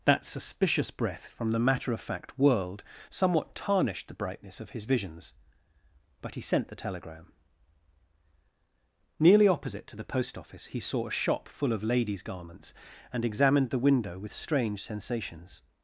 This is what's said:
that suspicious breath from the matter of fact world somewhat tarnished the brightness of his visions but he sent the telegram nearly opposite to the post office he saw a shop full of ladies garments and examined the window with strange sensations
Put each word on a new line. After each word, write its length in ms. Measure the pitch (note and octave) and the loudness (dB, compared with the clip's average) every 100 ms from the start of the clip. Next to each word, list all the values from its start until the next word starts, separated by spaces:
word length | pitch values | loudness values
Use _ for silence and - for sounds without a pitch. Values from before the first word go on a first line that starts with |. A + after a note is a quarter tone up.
that 200 | - C#3+ | 4 2
suspicious 640 | - C#3 - - F#3 - - | 0 -4 -6 0 2 2 -2
breath 440 | - A2 E2 - | -2 -4 -4 -16
from 160 | - A2+ | -4 0
the 80 | A2+ | 2
matter 320 | B2 B2+ - | 2 2 -2
of 100 | A2+ | -4
fact 360 | - F#2 - - | -4 -6 -8 4
world 460 | C#3 A2 F2+ G2 - - - | 4 4 0 -8 -14 -20 -12
somewhat 440 | - F#3 E3+ - | -2 2 2 -2
tarnished 540 | - - G3 B2+ F2+ - | -10 0 2 2 -2 -10
the 60 | |
brightness 460 | - F#2+ - G2 - | -6 -6 -6 -12 -12
of 100 | A2 | -10
his 160 | A2+ G#2+ | -10 0
visions 480 | B2+ F#2+ D#2+ - - - _ _ _ _ _ _ _ | 0 0 -10 -16 -20 -20 _ _ _ _ _ _ _
but 140 | - - | -10 -6
he 60 | |
sent 280 | - - A2+ | 0 0 0
the 60 | - | -6
telegram 560 | A2 F#2 E2+ D#2+ E2 _ _ _ _ _ _ _ _ _ _ _ _ _ _ _ _ _ _ _ | -6 -6 -8 -14 -18 _ _ _ _ _ _ _ _ _ _ _ _ _ _ _ _ _ _ _
nearly 260 | D#3+ G#3 G3+ | 8 10 6
opposite 380 | E3+ C3 G2+ - | 4 -2 -8 -10
to 100 | G#2 | -12
the 60 | |
post 340 | G#2+ C3 A#2+ - | -2 -2 -2 -8
office 300 | - D#2 - | -14 -12 -6
he 120 | B2 | -6
saw 260 | - C3 A2+ | -2 -2 -2
a 60 | |
shop 380 | - - C3+ - | -2 0 -2 -4
full 240 | - C3+ | -4 0
of 100 | A2 | 0
ladies 380 | A2 B2 G#2+ G2 | 2 2 2 -2
garments 520 | - F#2 E2+ F2 - - - - - | -6 -8 -10 -14 -18 -18 -20 -20 -6
and 140 | A#2+ A#2 | -2 -2
examined 440 | G#2 C#3 C#3+ B2+ | 4 6 6 4
the 140 | B2+ | 2
window 340 | C#3 C3+ G2+ F2+ | 4 4 2 -6
with 140 | G#2 | -8
strange 500 | - - C#3+ A2+ G#2 | -10 -2 0 0 -2
sensations 840 | - G#2 - A#2+ - E2 F2 - _ _ | -6 -8 -4 -4 -4 -12 -16 -20 _ _